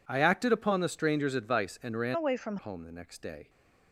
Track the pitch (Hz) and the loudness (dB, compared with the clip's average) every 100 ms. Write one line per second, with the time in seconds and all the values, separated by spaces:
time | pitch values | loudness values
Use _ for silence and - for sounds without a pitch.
0 | - 131 160 196 247 220 214 190 170 - | -4 4 4 4 2 2 4 2 0 0
1 | 156 151 143 131 107 120 98 - 123 113 | 0 2 2 0 2 0 0 -6 -6 -2
2 | 120 330 302 247 226 202 107 90 82 85 | -2 0 0 -2 -4 -8 -8 -10 -10 -12
3 | 85 - 98 76 - _ _ _ _ | -14 -12 -12 -12 -16 _ _ _ _